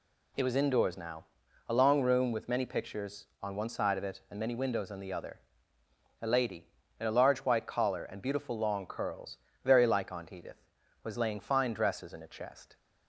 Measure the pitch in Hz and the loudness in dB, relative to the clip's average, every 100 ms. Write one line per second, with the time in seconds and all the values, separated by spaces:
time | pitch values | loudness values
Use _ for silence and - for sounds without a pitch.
0 | _ _ _ - 127 123 143 127 98 90 | _ _ _ -4 0 0 2 2 2 -2
1 | 85 82 - _ _ _ - 117 135 143 | -10 -10 -14 _ _ _ -2 4 4 4
2 | 127 127 127 110 - 123 123 120 - 110 | 4 4 2 -2 -2 -2 0 -4 -4 -6
3 | 101 - - _ 101 98 113 - 104 95 | -6 -10 -20 _ -6 -4 -4 0 0 0
4 | 95 - _ 101 113 120 131 117 98 98 | -4 -8 _ -6 -4 -2 -2 -2 -4 -8
5 | 98 90 82 - _ _ _ _ _ _ | -6 -6 -6 -14 _ _ _ _ _ _
6 | _ _ 113 123 120 85 - _ _ _ | _ _ 0 2 0 -6 -16 _ _ _
7 | 113 113 135 135 131 117 - - 107 90 | 0 4 4 4 2 0 0 0 0 0
8 | 82 98 127 143 - 113 107 104 92 - | -6 -6 -4 -4 -4 -2 0 -2 -4 -6
9 | 95 85 - - _ _ 127 131 120 101 | -6 -6 -12 -16 _ _ 6 8 8 4
10 | 95 90 85 90 - - _ _ _ _ | 0 -8 -8 -12 -14 -18 _ _ _ _
11 | 117 104 113 104 - - 127 104 107 - | -8 -2 -2 -2 0 0 0 2 0 0
12 | 85 85 80 - 90 - - - _ _ | -10 -12 -14 -12 -12 -12 -20 -20 _ _